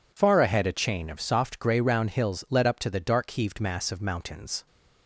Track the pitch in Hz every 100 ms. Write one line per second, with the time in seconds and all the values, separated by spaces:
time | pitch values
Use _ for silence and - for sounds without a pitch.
0 | _ - 202 196 113 107 92 - - 92
1 | 80 80 - 113 127 - 117 117 120 117
2 | 110 131 110 92 - 127 123 - 110 95
3 | 87 120 - - 104 - 104 87 - 92
4 | 101 120 - 80 107 - _ _ _ _